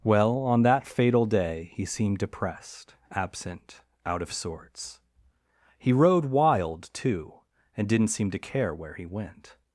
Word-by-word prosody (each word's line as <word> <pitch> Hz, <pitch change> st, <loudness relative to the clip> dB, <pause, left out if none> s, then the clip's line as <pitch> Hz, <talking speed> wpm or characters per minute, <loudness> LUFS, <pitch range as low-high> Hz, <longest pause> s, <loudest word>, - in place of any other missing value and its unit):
Well, 110 Hz, +3 st, +4 dB
on 120 Hz, -3 st, +3 dB
that 130 Hz, +2 st, +4 dB
fatal 120 Hz, -2 st, +3 dB
day 85 Hz, -6 st, -1 dB
he 100 Hz, -, -5 dB
seemed 100 Hz, +1 st, -2 dB
depressed, -, -, -8 dB, 0.2 s
absent, 90 Hz, -1 st, -8 dB, 0.2 s
out -, -, -3 dB
of -, -, -8 dB
sorts. -, -, -9 dB, 0.8 s
He 125 Hz, -, +2 dB
rode 170 Hz, +4 st, +6 dB
wild 135 Hz, -, +2 dB
too, -, -, -4 dB, 0.4 s
and 105 Hz, -1 st, -2 dB
didn't 110 Hz, 0 st, +3 dB
seem 105 Hz, -3 st, -1 dB
to 95 Hz, -, -5 dB
care 130 Hz, -, -3 dB
where 80 Hz, 0 st, -13 dB
he 90 Hz, -, -12 dB
went. 95 Hz, +1 st, -12 dB
110 Hz, 150 wpm, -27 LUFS, 95-125 Hz, 0.8 s, rode